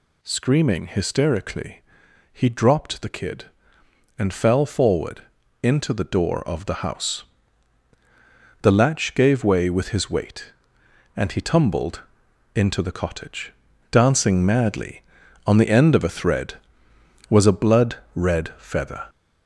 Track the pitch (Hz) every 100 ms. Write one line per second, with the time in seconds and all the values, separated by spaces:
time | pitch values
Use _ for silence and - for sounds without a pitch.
0 | _ _ - - - 143 156 82 78 104
1 | - - 151 107 - - - - _ _
2 | _ _ _ - 127 117 113 151 - -
3 | - - 85 - - _ _ _ _ _
4 | _ - 98 - 117 127 147 - 120 87
5 | - - _ _ _ _ 120 143 - 110
6 | - 98 85 85 - 82 98 - 80 -
7 | - - - _ _ _ _ _ _ _
8 | _ _ _ _ _ _ 107 98 127 160
9 | - - 131 135 104 92 90 90 - 95
10 | - 80 - - - _ _ _ _ _
11 | _ - 113 - - 165 131 76 71 -
12 | _ _ _ _ _ - 101 - 92 -
13 | 95 - - - - _ _ _ _ 120
14 | 127 131 113 92 92 120 113 65 52 -
15 | _ _ _ _ - 104 110 110 160 123
16 | 80 - 87 69 - - _ _ _ _
17 | _ _ _ 107 101 95 110 113 117 -
18 | _ 85 90 82 82 - - 80 69 -
19 | - _ _ _